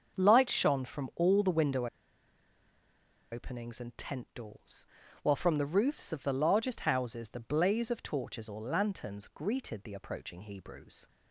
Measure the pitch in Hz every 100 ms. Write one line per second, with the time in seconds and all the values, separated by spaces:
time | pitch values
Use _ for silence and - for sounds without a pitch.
0 | _ - 185 240 254 - 165 139 127 -
1 | 135 - 175 202 190 165 151 131 120 _
2 | _ _ _ _ _ _ _ _ _ _
3 | _ _ _ 120 - 123 120 120 120 -
4 | - 131 117 - 107 107 - - - -
5 | - - 147 143 175 151 143 180 254 -
6 | - 147 - 131 151 208 180 - - 131
7 | 123 120 117 120 - 151 180 220 233 233
8 | - 143 117 - 107 104 113 165 208 185
9 | 107 101 - - 165 262 - 104 110 98
10 | - 85 - 87 104 98 - - - -
11 | - _ _